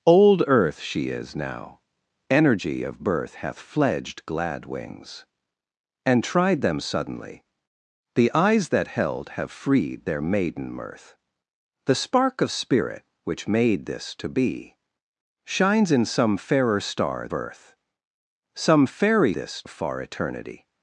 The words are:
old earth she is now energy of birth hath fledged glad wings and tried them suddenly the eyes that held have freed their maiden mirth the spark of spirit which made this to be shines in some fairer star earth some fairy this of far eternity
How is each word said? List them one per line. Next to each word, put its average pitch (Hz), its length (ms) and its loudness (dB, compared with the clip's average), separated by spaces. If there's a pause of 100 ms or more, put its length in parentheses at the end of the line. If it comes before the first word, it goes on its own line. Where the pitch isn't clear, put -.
old 190 400 8
earth 104 340 2
she 69 280 -6
is 60 260 -10
now 65 420 -10 (500)
energy 107 540 2
of 65 200 -8
birth 76 340 -4
hath - 240 -10
fledged 98 680 -4
glad 80 400 -6
wings 57 600 -14 (800)
and 123 200 4
tried 180 380 0
them 82 180 0
suddenly 64 640 -8 (720)
the 117 180 4
eyes 196 360 2
that - 280 -2
held 73 400 -4
have 76 140 -6
freed 82 560 0
their 76 160 -2
maiden 80 500 -2
mirth 60 460 -14 (680)
the 131 140 2
spark 262 400 0
of 135 100 0
spirit 65 540 -2 (220)
which 82 240 -6
made 104 380 0
this - 320 -10
to - 100 -8
be 85 480 -4 (680)
shines 196 480 2
in 123 140 4
some 110 320 2
fairer 123 420 0
star 65 520 -4
earth - 420 -10 (800)
some 151 320 4
fairy 202 480 2
this - 280 -10
of - 80 -20
far 65 320 -6
eternity 62 640 -8 (160)